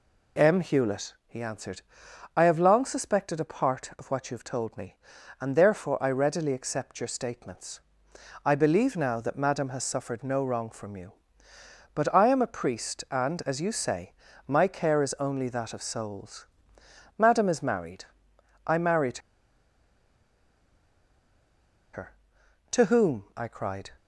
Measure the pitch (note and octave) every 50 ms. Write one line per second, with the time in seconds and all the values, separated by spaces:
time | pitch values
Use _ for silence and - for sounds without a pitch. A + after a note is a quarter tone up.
0 | _ _ _ _ _ _ _ D3+ D3+ D#3 E3+ F#3+ E3 - D#3 C#3 B2 G#2 G2+ G2
1 | - - - _ _ _ - A#2 A#2 A2+ A2 G#2+ - G2+ F#2 - _ _ _ -
2 | - - - - - - _ E3 E3 E3+ E3 D#3+ F3 F#3 G3+ A#3+ C4 - - C4+
3 | - _ G#3+ G3 - - E3+ D#3+ D#3 - - - D#3 C3+ B2+ A#2+ - - - -
4 | - - C3+ B2+ - - C3+ A2 - - - B2 A2+ G#2+ _ - F#2+ F#2+ _ _
5 | _ - - - - - - _ C3 C3+ C3+ D#3 F3+ G#3 G#3 - - D3+ C#3 -
6 | C3 C3+ C3 B2+ C#3 D3 D3 F3 D#3+ D3 C3 B2+ - - - C#3 - _ - -
7 | D#3+ D#3 - - - B2 A#2+ _ - - F2+ - - - - - _ _ _ _
8 | _ _ _ - - - - - _ C#3 D3 C#3 D#3 D3 D#3 G3+ B3 C4+ - F3+
9 | D3 B2+ A#2 A#2 A2+ B2 - C#3 C#3+ C#3+ C#3+ D3 C#3 C3+ C3+ B2+ - - - C3
10 | - - A#2+ A2 - C3 C3+ C3+ C3+ C3 B2 A#2 A2+ A2+ - - - G2+ G2+ F#2+
11 | F2 G#2 - _ _ _ _ _ _ - - - - - - - - _ _ D#3
12 | D3 C#3+ - F3+ G#3 B3 C4+ C4 A#3+ - - - - D3 A#2+ A2 - - - -
13 | - _ - C3 B2+ C#3 F3 - D3 - C3+ C3 E3 G#3 A3+ - - - G2+ F2+
14 | F2 - _ _ _ - - - _ - C3+ D3+ F3 F#3+ - - - D#3+ D3+ D3+
15 | C#3+ C3 - - C#3+ C#3 C#3 C3+ C3 B2 A#2 A#2+ A2+ A2 - G#2 - - - A#2+
16 | A2 G#2 G2+ G2 - - - - - _ _ _ _ _ - - - - - -
17 | - - _ - G#3+ A3+ A#3 B3 G#3 F#3+ D#3+ - D3 C3 G#2+ F#2 E2+ E2 F#2 -
18 | - - _ _ _ _ _ _ _ _ _ _ _ - D#3+ E3+ E3+ F3 E3+ D#3+
19 | C#3+ B2 - - _ _ _ _ _ _ _ _ _ _ _ _ _ _ _ _
20 | _ _ _ _ _ _ _ _ _ _ _ _ _ _ _ _ _ _ _ _
21 | _ _ _ _ _ _ _ _ _ _ _ _ _ _ _ _ _ _ - G2+
22 | F#2+ - _ _ _ _ _ _ _ _ _ _ _ _ - - A#3+ E3+ A#3 A#3+
23 | A3 E3+ B2+ G#2 - _ _ A#2+ A#2 A2+ - - - G2+ F#2+ G2 G2+ - - _
24 | _